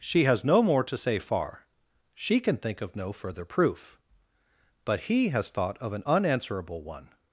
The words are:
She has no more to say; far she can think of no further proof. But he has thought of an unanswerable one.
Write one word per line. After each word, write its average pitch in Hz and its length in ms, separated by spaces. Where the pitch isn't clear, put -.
She 175 200
has 127 200
no 180 200
more 143 220
to 127 120
say; 113 220
far - 480
she - 240
can 196 180
think 107 240
of 98 140
no 98 180
further 90 320
proof. - 540
But 107 180
he 240 280
has 127 200
thought 98 280
of 110 160
an 104 120
unanswerable 120 800
one. 73 320